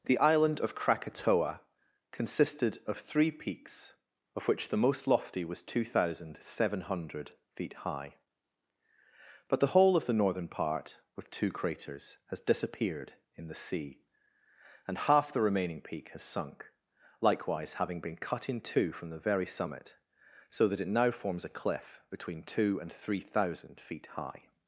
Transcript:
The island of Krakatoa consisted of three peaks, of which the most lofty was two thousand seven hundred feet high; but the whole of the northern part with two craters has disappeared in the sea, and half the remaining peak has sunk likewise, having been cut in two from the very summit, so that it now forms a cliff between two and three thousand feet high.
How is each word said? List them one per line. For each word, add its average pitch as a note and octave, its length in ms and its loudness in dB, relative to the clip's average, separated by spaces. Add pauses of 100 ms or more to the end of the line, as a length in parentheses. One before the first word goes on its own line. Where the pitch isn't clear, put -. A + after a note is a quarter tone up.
The B2+ 140 4
island D#3 420 6
of A2 140 0
Krakatoa F2 880 2 (500)
consisted - 760 2
of G#2 100 -2
three D3+ 320 0
peaks, - 640 -6 (420)
of - 120 -2
which - 220 0
the G#2+ 140 2
most C#3 220 2
lofty A#2 400 2
was E2+ 160 -4
two - 220 -2
thousand E2+ 580 -2
seven G2+ 400 0
hundred D#2+ 540 -6 (220)
feet E2+ 160 -4 (100)
high; C#2+ 320 -6 (1300)
but C3+ 100 2
the C#3 160 2
whole F#3+ 220 8
of D3+ 100 2
the A#2+ 60 0
northern F#2 340 2
part D#2 540 -4 (160)
with - 140 -12
two G2+ 200 -2
craters - 680 -6 (100)
has F#2 100 -6
disappeared - 760 0 (200)
in E2 140 -12
the D#2 100 -4
sea, D2 440 -2 (840)
and F#2 120 -4
half D3 340 4
the B2+ 80 2
remaining F#2 400 2
peak - 300 -10
has - 120 -8
sunk - 480 -4 (500)
likewise, E2+ 520 2
having F2 280 -2
been E2 140 -6
cut - 340 -4
in A#2+ 120 -4
two F#2 320 0
from E2 180 -10
the D#2+ 80 -10
very G2 280 0
summit, - 500 -4 (520)
so G#2+ 200 4
that F#2+ 120 0
it F#2+ 140 -2
now A#2+ 160 4
forms F#2+ 340 -4
a - 100 -12
cliff - 540 -6
between E2 360 -8
two G2+ 340 2
and E2+ 140 -8
three G2+ 280 -4
thousand E2+ 600 -4
feet - 320 -12
high. - 360 -10 (200)